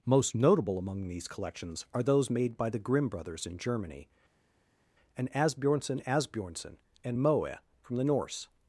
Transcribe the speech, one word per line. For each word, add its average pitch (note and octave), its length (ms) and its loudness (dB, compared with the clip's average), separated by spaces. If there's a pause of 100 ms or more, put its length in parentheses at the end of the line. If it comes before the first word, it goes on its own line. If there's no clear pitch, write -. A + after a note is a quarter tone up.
Most C3 280 4
notable A2+ 460 4
among F#2+ 280 -6
these F2 200 -8
collections E2+ 640 -10
are B2 80 -2
those C#3 300 4
made A#2+ 260 0
by A#2 140 0
the A2+ 80 -4
Grimm C3 280 2
Brothers E2+ 380 -8
in F2 140 -8
Germany, G#2+ 480 -4 (1080)
and B2+ 160 -2
Asbjornsen C#3 720 2
Asbjornsen G#2 720 -4 (260)
and B2 160 -2
Moe B2+ 380 2 (260)
from - 140 -6
the B2 80 0
Norse. C3+ 460 0 (180)